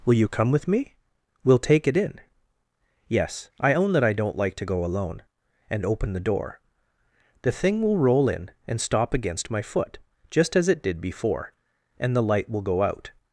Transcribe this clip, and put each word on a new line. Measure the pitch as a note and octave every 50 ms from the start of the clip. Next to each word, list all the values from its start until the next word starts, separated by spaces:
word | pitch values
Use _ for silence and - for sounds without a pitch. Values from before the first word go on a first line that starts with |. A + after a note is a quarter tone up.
| -
Will | B2+ A#2+
you | A2+ A2
come | G2+ - - A2 A#2+
with | C#3 D3 -
me? | F3 F#3+ A#3+ C#4+ - _ _ _ _ _ _ _ _ _ _ _
We'll | B2+ C3 B2
take | - - D3+ D#3 -
it | C3+ B2+
in. | F3 G3+ - - - - _ _ _ _ _ _ _ _ _ _ _ _ _ _ _ _
Yes, | _ A2+ G#2 E2 - - - - _ _ _
I | - C#3 C#3
own | E3 F#3+ G3+ F#3
that | D3+ A#2+
I | A2 G#2
don't | G#2+ G#2+ G#2 -
like | C#2+ G2+ F#2+ -
to | -
go | G#2 F2+ F#2+ F2+ F2
alone | F2 F2+ G2 G2 E2 D#2+ - - _ _ _ _ _ _ _ _ _
and | - G#2+ F2+
open | G2 A2 - - G#2
the | F#2+ F#2
door. | G#2 A2 G2+ - - - - _ _ _ _ _ _ _ _ _ _ _ _ _ _ _ _ _
The | - B2+
thing | - - - F#3 G#3 A3
will | A3 G#3+ G#3+ F#3
roll | C#3 B2+ B2 C#3 C#3+ A#2
in | F2 E2 F2+ F#2+ _ _ _
and | - A#2 A2+
stop | - - - A2 A#2 -
against | - C3 A2 F2+ E2+ - - -
my | A2 G#2
foot, | G2+ - - F3+ G3 - - - - _ _ _ _ _
just | - D#3 E3 - -
as | F#3 E3+ F#3
it | F3+ D3
did | - F#2+ F2 D#2+
before, | - F#2 - - - A2 F2+ - - - _ _ _ _ _ _ _ _ _ _
and | B2 B2+ B2
the | B2
light | A2+ G#2 G#2+ G#2 - -
will | A2 G#2
go | G2 G2 F2+ F2+
out. | G2+ F#2 - - - - _ _ _ _